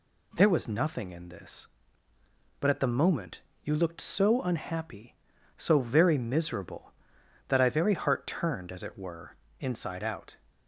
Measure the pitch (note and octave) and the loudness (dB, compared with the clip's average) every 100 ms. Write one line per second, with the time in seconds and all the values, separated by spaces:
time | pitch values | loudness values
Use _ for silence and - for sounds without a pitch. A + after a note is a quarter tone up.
0 | _ _ _ - G#3 D3+ - G#2+ D3+ - | _ _ _ 4 6 6 2 -2 -2 -2
1 | F#2 F2 F2 F2 - - - _ _ _ | -8 -8 -12 -14 -14 -16 -16 _ _ _
2 | _ _ _ _ _ _ C#3+ C#3 B2+ A#2+ | _ _ _ _ _ _ 0 2 0 4
3 | F3 C#3 F#2 - _ _ - D3+ E3 - | 4 2 -2 -14 _ _ -4 0 0 -2
4 | - - G3+ A#3+ F3+ E3+ - E3 D#3+ G#2 | -6 2 2 2 0 -2 -2 -6 -6 -14
5 | A2+ _ _ _ _ - - D3+ A#2+ C#3 | -16 _ _ _ _ -8 2 2 4 4
6 | F3+ D3 A#2 C#3 D#3+ G#2+ F2+ F2 - _ | 4 2 0 -2 -2 -4 -6 -12 -14 _
7 | _ _ _ _ - C3 B2+ C#3 G3 F#3 | _ _ _ _ -2 2 2 2 0 0
8 | - C3+ - - E3+ A2 F2+ F#2 G2 G#2 | 0 -2 -4 -4 -2 -4 -6 -8 -8 -8
9 | F#2 E2+ D#2+ - _ _ C3+ A#2+ G#2 F#2 | -10 -10 -14 -20 _ _ -6 -4 -4 -4
10 | G#2+ F#2+ - - _ _ | -6 -6 -12 -20 _ _